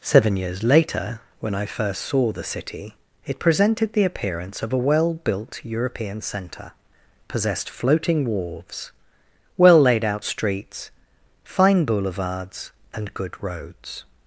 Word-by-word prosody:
Seven 110 -8 +5
years 95 +1 -5
later, 120 - +3 0.2
when 110 - -3
I 100 +1 -3
first 100 -2 -3
saw 130 -5 +1
the - - -8
city, - - -8 0.3
it - - -5
presented 215 +6 +3
the 210 -3 +3
appearance 95 - -5
of 115 - -5
a 130 - +2
well 155 +6 +3
built 110 - -5
European 115 -2 -5
centre; 95 -6 -8 0.6
possessed - - -2
floating 155 +3 +1
wharves, 95 -8 -6 0.7
well 180 -3 +10
laid 120 -5 +4
out 105 0 -2
streets, 100 -2 -4 0.5
fine 190 -2 +4
boulevards 95 -4 -4 0.2
and 105 -2 -7
good 95 -2 -7
roads. 90 -4 -9
110 Hz, 130 wpm, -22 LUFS, 100-155 Hz, 0.7 s, well